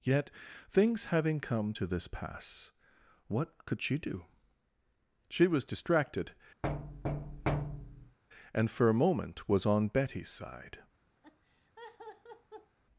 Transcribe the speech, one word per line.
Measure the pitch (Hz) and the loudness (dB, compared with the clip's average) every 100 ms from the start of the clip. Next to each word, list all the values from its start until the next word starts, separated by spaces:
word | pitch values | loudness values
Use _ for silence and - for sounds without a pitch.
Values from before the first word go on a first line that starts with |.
Yet, | 127 139 - - - - - | 2 0 0 -14 -20 -20 2
things | 190 220 233 | 4 6 2
having | - 170 156 156 | 0 2 2 -2
come | - 113 107 | 0 0 0
to | 107 90 | -2 -2
this | 87 - | -2 -4
pass, | - 80 - - - - _ _ _ _ _ _ | -8 -8 -8 -10 -10 -14 _ _ _ _ _ _
what | 104 165 _ - | -4 -4 _ -6
could | 110 | -4
she | - 135 | -2 -2
do? | - 95 - _ _ _ _ _ _ _ _ _ _ | -4 -8 -10 _ _ _ _ _ _ _ _ _ _
She | - 180 | 4 6
was | 156 | 4
distracted, | - - - 165 143 98 82 - - _ - - - - - - - - - 73 - - - - - _ _ - - | 0 -6 2 2 2 -4 -6 -10 -20 _ -4 -4 -8 -8 -4 -4 -6 -4 -2 0 -2 -8 -12 -18 -20 _ _ -20 -4
and | 113 113 | 0 0
for | - 117 | 4 4
a | |
moment | 113 170 143 85 - - | 6 4 2 -4 -10 2
was | 98 | 4
on | 110 104 107 | 6 4 4
Betty's | 131 135 - - | 2 0 -6 -8
side. | - 85 64 - - - _ _ _ 311 _ _ _ _ - 466 - 453 - 466 453 _ 427 _ _ _ | -8 -8 -12 -14 -18 -20 _ _ _ -20 _ _ _ _ -18 -18 -16 -18 -18 -20 -20 _ -20 _ _ _